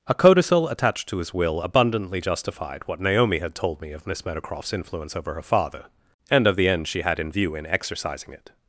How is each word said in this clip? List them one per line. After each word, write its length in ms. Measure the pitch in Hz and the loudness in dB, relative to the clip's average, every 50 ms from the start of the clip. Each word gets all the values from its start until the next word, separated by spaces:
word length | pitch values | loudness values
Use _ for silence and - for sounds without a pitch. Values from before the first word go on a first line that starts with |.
| _ | _
A 80 | - - | -2 0
codicil 520 | - - 185 190 180 165 - 180 170 165 | 8 8 8 8 8 6 4 4 2 2
attached 400 | 147 117 - 127 113 - - - - | 0 -2 0 0 0 0 0 -8 -6
to 80 | - | -4
his 160 | 92 85 - - | -4 -4 -4 0
will 280 | 90 85 82 78 85 | 0 0 2 0 -2
abundantly 600 | 87 92 - 127 120 120 110 110 98 90 95 90 | -4 2 4 4 4 4 2 -2 -4 -4 -6 -4
justified 680 | 85 95 87 - - - - - 90 71 69 80 - | -2 -2 -2 -2 -4 -10 -8 -8 -10 -10 -10 -10 -8
what 140 | - 85 82 | -8 -6 -2
Naomi 380 | 95 98 98 110 123 110 87 78 | 0 2 4 4 4 4 2 0
had 140 | 87 82 78 | -2 -6 -6
told 280 | - - 90 78 71 | -4 -4 -4 -4 -6
me 100 | 80 76 | -10 -12
of 160 | 76 78 - | -12 -10 -8
Miss 160 | 95 90 - - | -8 -8 -6 -6
Meadowcroft's 500 | 92 82 78 - - - 73 - - - | -6 -6 -6 -6 -8 -10 -8 -6 -6 -6
influence 420 | 95 87 - - 85 76 76 - | -6 -6 -8 -8 -10 -8 -8 -8
over 180 | 92 80 80 78 | -8 -8 -6 -8
her 80 | 80 | -8
father, 440 | - - 117 104 82 76 69 - - - _ _ _ _ _ _ _ _ | -2 0 2 2 2 0 -6 -14 -18 -20 _ _ _ _ _ _ _ _
and 160 | 143 139 117 | 2 4 4
of 80 | 104 92 | 4 4
the 140 | 95 92 92 | 4 2 2
end 180 | 92 82 80 | 2 0 -2
she 140 | - - 92 | -4 -6 -4
had 180 | 80 85 82 82 | -2 -2 -2 -2
in 120 | 80 78 | -4 -4
view 220 | 76 101 101 85 78 | -2 -2 -2 -2 -2
in 120 | 78 76 | -6 -4
exercising 680 | 80 90 98 - - - - - 78 71 69 - - 67 | -4 -4 -4 -4 -8 -10 -6 -6 -8 -8 -8 -14 -18 -18
it. 180 | - _ - _ _ _ | -20 _ -20 _ _ _